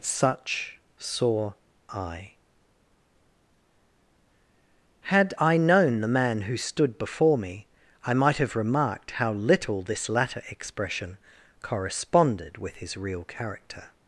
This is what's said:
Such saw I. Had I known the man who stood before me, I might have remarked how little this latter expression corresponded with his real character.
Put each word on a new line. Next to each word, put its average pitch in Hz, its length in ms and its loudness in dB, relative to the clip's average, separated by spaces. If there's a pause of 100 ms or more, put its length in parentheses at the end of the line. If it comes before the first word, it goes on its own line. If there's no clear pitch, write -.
Such - 760 -2 (180)
saw 107 560 -2 (360)
I. 90 440 -10 (2750)
Had 196 360 2
I 160 200 4
known 165 440 6
the 110 60 0
man 120 360 2
who 113 140 -4
stood 139 420 0
before 156 380 2
me, 98 300 -8 (380)
I 123 80 0
might 139 240 4
have 135 180 0
remarked 117 560 0
how 113 220 -2
little 104 500 0
this 101 260 -6
latter 120 420 -2
expression - 680 -8 (420)
corresponded 101 960 0
with 98 200 -10
his - 200 -12
real 92 280 -6
character. - 640 -12 (200)